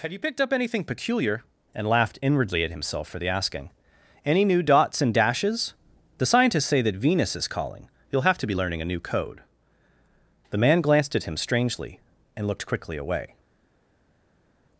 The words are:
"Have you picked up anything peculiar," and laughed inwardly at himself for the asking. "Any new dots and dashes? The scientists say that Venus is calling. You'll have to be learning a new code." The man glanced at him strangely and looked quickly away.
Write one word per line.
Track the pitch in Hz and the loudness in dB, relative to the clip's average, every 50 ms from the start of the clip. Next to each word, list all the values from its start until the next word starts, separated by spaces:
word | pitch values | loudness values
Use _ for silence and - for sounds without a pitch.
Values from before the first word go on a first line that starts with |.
"Have | - 160 | -8 -10
you | 180 202 | -8 -6
picked | - 311 269 - | -6 -6 -2 -2
up | 277 247 | 0 0
anything | 277 254 247 233 - 220 - | 0 -2 0 -2 -2 -4 -2
peculiar," | - 233 - - - 240 233 147 104 104 113 - _ _ _ _ _ _ | -4 -6 -6 -2 -2 0 0 2 0 0 -2 -6 _ _ _ _ _ _
and | - 104 | -4 0
laughed | 107 113 120 113 104 - - - | 2 4 4 4 2 0 -2 0
inwardly | 135 147 139 123 98 92 85 82 | 2 2 2 2 0 0 0 0
at | 80 | -2
himself | 82 80 78 - - 76 76 | -4 -8 -8 -6 -6 -6 -6
for | - - 87 | -6 -8 -4
the | 85 90 | -2 -2
asking. | 92 98 95 - - 76 71 85 _ _ _ _ _ _ _ _ _ _ _ | -2 -2 -2 -4 -6 -8 -12 -12 _ _ _ _ _ _ _ _ _ _ _
"Any | 143 156 190 208 | 0 2 2 4
new | 202 180 175 170 | 4 2 2 4
dots | 139 139 147 151 - - - 151 | 6 6 6 4 2 0 0 0
and | 120 101 | 2 4
dashes? | 113 107 113 123 - - 202 226 226 - - - _ _ _ _ _ _ _ _ | 4 2 2 2 0 -2 -2 -2 -2 -6 -8 -10 _ _ _ _ _ _ _ _
The | - 131 | -4 0
scientists | - - 247 254 247 - 151 139 | 4 4 4 4 4 2 0 0
say | - 151 135 | 2 2 2
that | 120 110 95 | 2 2 0
Venus | 95 110 147 185 175 113 - - | 2 0 2 2 2 0 -2 -4
is | 85 - | -8 -8
calling. | - - 90 76 65 50 - - - _ _ _ _ | -6 -6 -6 -6 -6 -8 -14 -20 -20 _ _ _ _
You'll | - 135 127 | -4 0 2
have | 185 175 - | 2 0 0
to | - | -2
be | 107 | -2
learning | 98 90 92 87 85 80 | -2 -2 -2 -2 -2 -4
a | 80 87 | -4 -4
new | 90 85 | -4 -4
code." | - - - 101 73 57 - - - _ _ _ _ _ _ _ _ _ _ _ _ _ _ _ _ _ _ _ _ _ | -4 -4 -4 -4 -4 -4 -10 -18 -20 _ _ _ _ _ _ _ _ _ _ _ _ _ _ _ _ _ _ _ _ _
The | - | 0
man | 101 113 131 160 180 | 2 4 6 4 4
glanced | 151 147 147 147 139 - - | 4 4 4 4 2 0 -2
at | 107 - | -4 -2
him | - 78 | -2 -6
strangely | 76 - - 127 120 123 120 - - 67 57 - - _ _ _ _ _ _ _ | -6 -4 -2 0 0 0 0 -2 -6 -8 -12 -12 -18 _ _ _ _ _ _ _
and | - 104 | -6 -4
looked | 104 98 - - | -4 -4 -6 -4
quickly | - 120 107 - - 82 | -6 -6 -6 -6 -8 -8
away. | 73 71 82 90 78 - - _ _ _ _ _ _ _ _ _ _ _ _ _ _ _ _ _ _ _ _ _ _ _ _ _ _ _ _ _ | -8 -4 -4 -4 -4 -6 -10 _ _ _ _ _ _ _ _ _ _ _ _ _ _ _ _ _ _ _ _ _ _ _ _ _ _ _ _ _